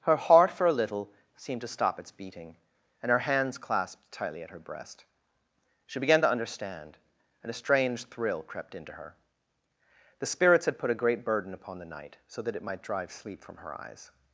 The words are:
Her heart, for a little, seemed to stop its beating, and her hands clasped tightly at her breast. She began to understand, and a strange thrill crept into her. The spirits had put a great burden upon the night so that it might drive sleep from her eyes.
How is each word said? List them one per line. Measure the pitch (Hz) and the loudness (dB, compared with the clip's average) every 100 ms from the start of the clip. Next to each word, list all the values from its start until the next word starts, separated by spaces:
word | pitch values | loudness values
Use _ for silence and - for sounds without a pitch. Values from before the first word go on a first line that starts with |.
Her | - 151 | 2 0
heart, | - 165 185 | 10 10 10
for | - | 4
a | 180 | 2
little, | 135 107 104 101 _ _ | 2 0 -2 -6 _ _
seemed | - - 123 | -16 -8 -8
to | 117 | -8
stop | - 101 90 | 0 0 0
its | 85 | -14
beating, | - 95 87 82 80 _ _ _ _ | -14 -14 -12 -16 -18 _ _ _ _
and | 120 | 0
her | 120 | 0
hands | 147 139 135 123 | 2 -2 -2 -6
clasped | - 107 90 - _ | -4 -2 -2 -10 _
tightly | - 95 78 | -8 -8 -8
at | 80 | -12
her | 85 | -16
breast. | 80 76 - - _ _ _ _ _ _ _ _ | -12 -12 -12 -20 _ _ _ _ _ _ _ _
She | _ 135 | _ -4
began | 135 156 | 4 6
to | 147 | 6
understand, | 120 117 - 101 85 76 - _ _ _ _ | 2 -2 -6 -10 -10 -16 -20 _ _ _ _
and | 110 | -12
a | 117 | -10
strange | - 139 127 120 | 2 2 2 -4
thrill | - - 113 82 | -10 -4 -4 -4
crept | - - - | -8 -12 -12
into | 87 78 | -14 -14
her. | 78 76 _ _ _ _ _ _ _ _ _ _ _ | -14 -16 _ _ _ _ _ _ _ _ _ _ _
The | |
spirits | 131 - 180 170 | -8 4 6 6
had | 160 135 | 4 -2
put | 127 | -2
a | |
great | 117 120 117 117 | 2 2 0 0
burden | 107 95 | -2 -2
upon | 92 - 90 | -10 -10 -12
the | 85 | -12
night | 76 71 - _ | -12 -14 -20 _
so | - | -6
that | 113 101 | -6 -6
it | |
might | 101 92 | -8 -10
drive | - 98 87 | -6 -6 -6
sleep | - 107 90 | -12 -12 -14
from | - 85 | -14 -14
her | 82 71 | -12 -12
eyes. | 55 53 - _ _ | -14 -18 -20 _ _